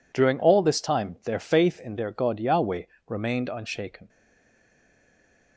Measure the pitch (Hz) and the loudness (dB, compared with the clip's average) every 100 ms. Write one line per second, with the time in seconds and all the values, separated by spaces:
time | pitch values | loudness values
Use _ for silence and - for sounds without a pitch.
0 | _ - 131 131 160 202 160 143 - 139 | _ 2 2 4 4 6 4 0 -2 -2
1 | 98 85 - 107 - 165 175 - 123 107 | -2 -8 -6 -6 2 2 2 0 -12 -6
2 | 107 - 123 107 117 165 113 90 - _ | -8 -2 -2 0 0 0 0 -4 -8 _
3 | _ 104 113 123 123 113 107 - - - | _ -6 -4 -4 -4 -8 -8 -8 -10 -12
4 | - _ _ _ _ _ _ _ _ _ | -20 _ _ _ _ _ _ _ _ _
5 | _ _ _ _ _ | _ _ _ _ _